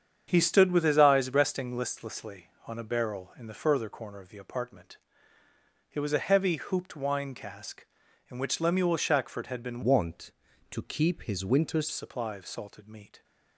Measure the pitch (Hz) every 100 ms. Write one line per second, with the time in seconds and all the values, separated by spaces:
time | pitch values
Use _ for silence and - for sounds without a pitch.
0 | _ _ - 175 170 - 185 175 156 147
1 | 147 139 131 131 143 - 123 123 123 -
2 | 113 - 110 98 _ _ - 113 110 120
3 | 113 101 90 - 113 104 156 139 110 -
4 | 107 101 92 101 98 127 120 90 90 -
5 | _ _ _ _ _ _ _ _ _ 151
6 | 147 147 - 196 190 156 - 185 180 147
7 | 139 143 139 131 104 101 - - - _
8 | _ _ _ 123 131 - 165 185 175 165
9 | - 143 - - 113 123 120 120 123 131
10 | 85 - - _ _ _ _ - - -
11 | 160 175 - 92 95 135 156 160 147 -
12 | - 131 113 101 90 - 104 - 101 107
13 | 101 - _ _ _